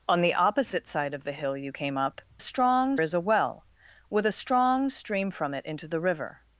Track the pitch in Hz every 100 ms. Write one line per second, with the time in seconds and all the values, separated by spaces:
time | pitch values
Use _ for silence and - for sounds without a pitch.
0 | - 175 175 - 185 240 - 175 - 156
1 | 143 139 143 143 143 139 139 - 143 135
2 | 135 - - - - - 247 254 262 269
3 | 160 175 180 214 131 107 _ _ - -
4 | _ 208 214 - - 247 254 262 269 -
5 | - 196 196 - 147 139 - 156 160 165
6 | 180 156 123 - _